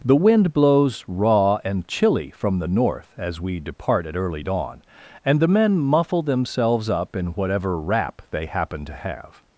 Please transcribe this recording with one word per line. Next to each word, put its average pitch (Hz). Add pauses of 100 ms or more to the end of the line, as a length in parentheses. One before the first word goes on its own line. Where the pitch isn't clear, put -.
The 127
wind 196
blows 143
raw 101
and 98
chilly 147
from 98
the 90
north 95
as 87
we 90
depart 82
at 78
early 90
dawn, 76 (440)
and 147
the 165
men 208
muffle 156
themselves 120
up 90
in 87
whatever 92
wrap 82 (100)
they 80
happen 78
to 73
have. - (140)